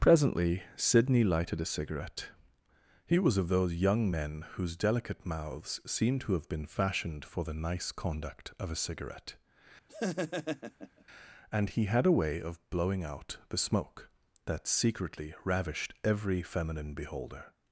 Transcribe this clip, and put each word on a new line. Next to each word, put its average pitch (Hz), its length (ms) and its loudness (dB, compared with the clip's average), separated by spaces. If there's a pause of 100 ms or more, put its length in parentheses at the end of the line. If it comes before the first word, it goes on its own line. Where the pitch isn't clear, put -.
Presently, 104 600 6 (120)
Sidney 120 480 6
lighted 82 380 2
a 80 40 -2
cigarette. 76 640 -6 (760)
He 175 140 2
was 139 180 4
of 87 120 0
those 92 260 4
young 98 360 4
men 78 420 -2
whose 85 260 -4
delicate 110 480 0
mouths 78 600 -6
seem 127 340 0
to - 140 -4
have 80 140 -2
been 78 180 -4
fashioned 85 600 -4
for - 180 -4
the 78 100 -4
nice 82 380 -4
conduct 76 680 -6
of 80 140 -6
a 76 60 -4
cigarette. - 580 -8 (2250)
And 104 160 0
he 113 160 0
had 117 220 2
a 185 60 6
way 82 280 2
of - 300 -10
blowing 90 340 0
out 73 320 -10 (140)
the 87 80 -4
smoke - 500 -2 (380)
that 80 200 -4
secretly 82 680 -2 (100)
ravished 90 480 -2 (100)
every 104 400 0
feminine 78 520 -4
beholder. 69 580 -10 (200)